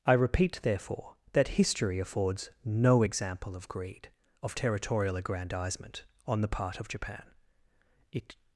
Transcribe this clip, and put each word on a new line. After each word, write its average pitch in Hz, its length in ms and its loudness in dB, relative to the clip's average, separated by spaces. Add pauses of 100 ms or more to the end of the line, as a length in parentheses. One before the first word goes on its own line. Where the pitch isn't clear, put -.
I 127 80 6
repeat, 127 500 4
therefore, - 520 -4 (180)
that - 260 4
history 98 400 2
affords 95 500 -2 (160)
no 120 380 6
example 95 540 -2
of 90 120 -12
greed - 420 -10 (340)
of 107 100 -6
territorial 104 640 0
aggrandizement 90 840 -6 (240)
on 110 140 0
the 107 60 2
part 92 320 -4
of 110 80 -10
Japan. - 360 -8 (880)
It - 260 -10 (180)